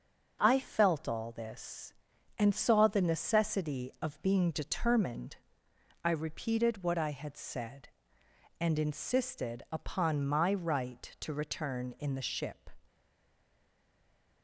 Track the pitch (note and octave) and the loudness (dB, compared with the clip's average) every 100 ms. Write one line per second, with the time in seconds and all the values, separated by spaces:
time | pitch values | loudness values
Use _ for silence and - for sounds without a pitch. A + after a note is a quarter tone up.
0 | _ _ _ _ G#3 C4+ - - G3+ D#3 | _ _ _ _ 4 4 0 4 4 4
1 | - A2+ A2+ A#2 A2 A2+ - - - - | -2 -4 -4 -8 -10 -10 -14 -14 -16 -20
2 | _ _ _ - G#3 - - G#3+ G#3+ G3+ | _ _ _ 2 2 4 4 6 6 4
3 | F3+ D#3+ - G#3+ G#3+ G3+ D#3 C3+ B2 _ | 2 0 2 2 2 -2 -2 -4 -6 _
4 | D#3 - F#3+ G3 F3 D#3+ D3 - A#3 A#3+ | -8 -2 2 4 2 0 -4 0 4 4
5 | D#3 A#2 B2+ - _ _ _ _ _ _ | 2 -2 -10 -14 _ _ _ _ _ _
6 | F3 D#3+ D#3+ - - A3+ A#3 A3 F3 E3+ | -2 0 -2 -4 -2 2 2 0 -2 0
7 | D#3 C3+ D3 - - C3+ A#2 C3+ - _ | -2 -4 -10 -10 -10 -8 -8 -12 -20 _
8 | _ _ _ _ _ _ E3+ D3+ D3+ - | _ _ _ _ _ _ 0 2 0 -4
9 | - C4 - - A#2+ A#2 - D#3+ - - | 0 0 -2 -6 -6 -6 -8 -8 -4 0
10 | E3 D3+ C#3 D3 F3 G3+ E3+ C#3+ B2+ B2 | 0 2 2 2 2 0 0 0 -2 -8
11 | - - - D3 D3+ - D3 B2+ B2 B2 | -18 -10 -6 -4 -4 -4 -4 -2 -4 -4
12 | C#3+ C3+ - - A2+ - - - _ _ | -4 -2 -4 -6 -6 -8 -16 -16 _ _
13 | _ _ _ _ _ _ _ _ _ _ | _ _ _ _ _ _ _ _ _ _
14 | _ _ _ _ | _ _ _ _